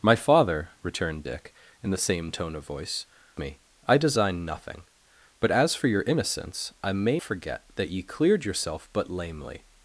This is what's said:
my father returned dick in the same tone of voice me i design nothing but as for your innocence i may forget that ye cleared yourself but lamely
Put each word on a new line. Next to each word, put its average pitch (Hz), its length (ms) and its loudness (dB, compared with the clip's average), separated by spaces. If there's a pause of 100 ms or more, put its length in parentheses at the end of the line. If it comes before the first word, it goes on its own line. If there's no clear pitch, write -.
my 117 120 8
father 107 540 4 (120)
returned 80 420 -4
dick - 300 -8 (300)
in 104 80 -2
the 95 60 2
same 85 340 0
tone 82 240 -6
of 73 100 -10
voice 73 400 -8 (320)
me 76 220 -8 (280)
i 127 100 6
design 101 480 2
nothing 78 380 -10 (560)
but 113 100 2
as 147 240 4
for - 140 0
your 104 160 4
innocence - 680 -2 (120)
i 98 80 -2
may 104 300 2
forget 80 440 -8 (100)
that 95 140 -2
ye 92 120 -4
cleared 165 440 2
yourself 82 460 -4
but - 180 -2
lamely 85 560 -8 (200)